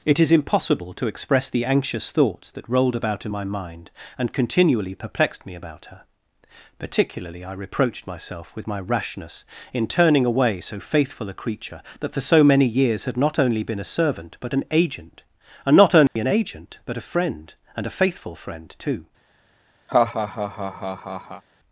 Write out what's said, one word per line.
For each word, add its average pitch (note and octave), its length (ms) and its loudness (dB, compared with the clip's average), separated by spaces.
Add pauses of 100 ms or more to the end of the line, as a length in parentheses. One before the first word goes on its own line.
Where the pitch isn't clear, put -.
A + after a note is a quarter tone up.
It D3 160 2
is D3+ 120 4
impossible D3+ 640 2
to - 100 -6
express B2+ 420 0
the A#2+ 160 -2
anxious C3+ 460 -2
thoughts A#2+ 420 0
that - 160 -12
rolled B2+ 280 2
about G#2+ 280 -4
in A2 80 -6
my G2+ 140 -4
mind, F2+ 460 -8 (280)
and B2 140 -2
continually A#2+ 600 2
perplexed - 520 -4
me F#2 80 -12
about E2 360 -14
her; - 140 -20 (760)
particularly F2+ 640 -4
I F#2 80 -10
reproached G2+ 560 -2
myself F2 480 -10
with A2 140 -8
my G#2 120 -4
rashness F#2+ 640 -6 (300)
in A#2 140 -2
turning D3+ 360 4
away A#2 360 2
so G2+ 200 -8
faithful C3+ 500 -2
a F#2+ 100 -12
creature - 420 -8 (180)
that - 140 -6
for C#3+ 60 -2
so D#3 240 6
many C#3 220 8
years A#2 400 2
had - 120 -4
not D3+ 220 0
only A#2 240 2
been G#2+ 160 -4
a - 140 -6
servant C#3 460 -2
but B2 140 -6
an C#3 160 0
agent; D#3 540 -2 (420)
and C#3 100 6
not F#3 200 8
only C#3 240 6
an A2+ 80 0
agent, C3+ 580 -4
but - 120 -6
a - 100 -10
friend, A#2 480 -4 (200)
and A2 120 -4
a - 100 -8
faithful - 380 -2
friend E2 420 -12
too. G#2 300 -6 (2750)